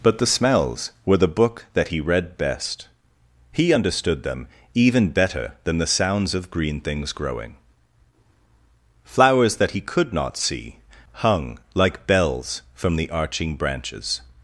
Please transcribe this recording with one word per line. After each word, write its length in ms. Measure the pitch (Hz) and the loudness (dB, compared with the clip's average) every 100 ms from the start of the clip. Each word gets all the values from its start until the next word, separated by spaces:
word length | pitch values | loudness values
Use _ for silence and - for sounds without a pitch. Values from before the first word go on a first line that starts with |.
But 140 | 117 110 | 2 2
the 80 | |
smells 640 | 120 - 123 117 65 58 - _ | -2 2 2 2 0 -4 -12 _
were 120 | - 95 | 0 4
the 100 | 90 | 4
book 380 | 78 117 - - | 4 0 0 -4
that 160 | - 78 | -2 -2
he 100 | 80 | -2
read 380 | 73 90 85 - | 0 0 -2 -6
best; 500 | 71 64 - - - _ _ _ _ _ _ | -4 -4 -8 -12 -16 _ _ _ _ _ _
he 220 | - 170 | 0 2
understood 500 | 143 95 - 92 73 | 4 2 0 -2 -2
them 260 | 69 64 60 _ _ | -4 -8 -12 _ _
even 360 | 120 123 123 95 | 2 4 4 2
better 420 | 80 92 71 57 - | 2 0 -2 -8 -6
than 140 | - 82 | -4 -2
the 80 | 82 | 0
sounds 480 | - 95 101 95 | 0 0 0 -2
of 160 | 92 90 | -4 -6
green 300 | 85 78 73 | -4 -2 -2
things 320 | 78 73 71 | -4 -6 -6
growing. 440 | - 71 60 57 - _ _ _ _ _ _ _ _ _ _ _ _ _ _ | -6 -6 -6 -10 -18 _ _ _ _ _ _ _ _ _ _ _ _ _ _
Flowers 520 | - - 131 131 117 - | -6 4 6 6 2 2
that 160 | 95 | -2
he 80 | 101 | -2
could 320 | - - 151 | -2 -2 0
not 240 | 87 67 - | -2 -4 -4
see 420 | - 65 57 - _ - - | -6 -6 -10 -20 _ -20 -20
hung 460 | - 113 92 64 57 _ | -2 0 0 -2 -12 _
like 320 | 92 95 - - | 0 0 0 2
bells 560 | 95 82 64 - - - | 2 2 -2 -8 -12 -14
from 220 | - 92 82 | -4 -2 0
the 140 | 78 | -2
arching 460 | 80 78 - 82 71 | -4 -4 -4 -6 -2
branches. 680 | 73 65 - 52 - - - - | -4 -4 -10 -12 -10 -10 -10 -20